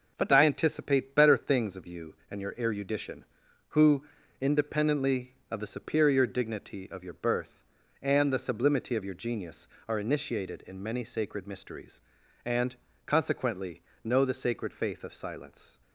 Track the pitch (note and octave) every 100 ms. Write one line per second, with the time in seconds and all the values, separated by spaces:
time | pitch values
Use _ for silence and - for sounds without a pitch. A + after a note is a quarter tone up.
0 | _ - G3 C#3 D3+ C#3 D#3+ - - C#3
1 | C3 - D3+ C3+ - C3 A2 F2+ F2 F2
2 | D#2+ - _ G2+ G2 - A#2 G#2 G2 G#2+
3 | - D2+ - _ _ _ _ D3+ D3+ C#3+
4 | - _ _ _ C3+ D3 C#3+ D3+ D3+ D3
5 | C3+ B2+ B2 _ _ G#2+ G#2 - - D#3
6 | D3+ C3+ B2 B2+ A2+ G#2+ - G2 F#2+ F#2
7 | F2+ E2 A#2 G2 E2 _ _ _ _ _
8 | C#3 C#3+ D3 C3 - G#2+ C#3 C#3 - A#2
9 | F#2+ F2+ A#2 A#2 F2 - - - - A2
10 | G#2 C#3+ - A2+ F#2 E2+ - F#2+ G#2 B2
11 | A2 A2+ G#2+ G#2 F#2 G2 - D2+ C#2+ -
12 | _ _ _ _ A#2+ A#2+ B2 - _ _
13 | - D#3 D3 D3 B2 F#2 F#2+ D#2+ _ _
14 | A2+ B2+ C3+ B2 B2 A#2 G#2+ - G#2+ F2+
15 | F2+ - F#2 D#2 D2 - - - _